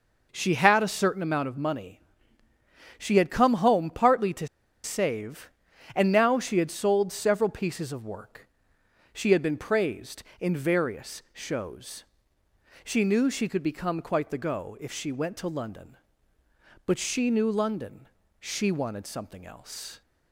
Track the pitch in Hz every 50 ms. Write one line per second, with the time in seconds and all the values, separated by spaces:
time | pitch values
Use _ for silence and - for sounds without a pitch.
0 | _ _ _ _ _ _ - - - 190 165 - 175 202 208 220 220 196 - -
1 | 196 190 165 190 175 160 156 147 139 131 123 139 147 156 151 120 95 92 98 _
2 | _ _ _ _ _ _ _ _ _ _ _ _ _ _ _ - - - - _
3 | - - 208 190 180 - - - 247 262 240 175 180 240 226 180 160 160 - -
4 | 226 247 262 240 214 190 170 - 165 139 _ _ _ _ _ _ - - - -
5 | 196 156 120 107 107 110 151 - - - _ _ _ _ _ _ - - - -
6 | 196 190 196 214 226 233 254 254 - - 214 180 165 160 - - - 202 202 202
7 | 202 190 - - - 208 208 202 220 202 - - 196 175 - - 160 127 143 127
8 | 110 107 101 95 - _ _ - - _ _ _ _ _ _ _ _ _ _ _
9 | _ _ _ - - 208 190 175 143 156 151 147 - - 214 220 196 147 104 -
10 | - - - - - - - _ 180 180 175 143 135 170 175 180 160 127 101 -
11 | - - - - _ _ _ - - - 160 123 98 82 60 - - - - -
12 | - _ _ _ _ _ _ _ _ _ _ _ _ _ - - _ - - 233
13 | 208 196 202 226 262 269 - - 226 185 - 185 143 156 147 - 185 180 170 165
14 | - - 175 151 151 - - 131 143 160 135 101 87 95 107 - 156 123 - -
15 | - 151 131 127 156 175 - - - 175 160 143 117 110 92 - 90 92 123 _
16 | _ _ _ _ _ _ _ _ _ _ _ _ _ - - - _ - 180 -
17 | - - - 254 247 240 233 220 220 226 208 208 214 220 220 170 127 101 - -
18 | 131 _ _ _ _ _ _ _ - - - - 214 202 180 143 135 117 107 101
19 | 98 - - 123 104 - - 92 90 87 - - - - - - - - - -
20 | _ _ _ _ _ _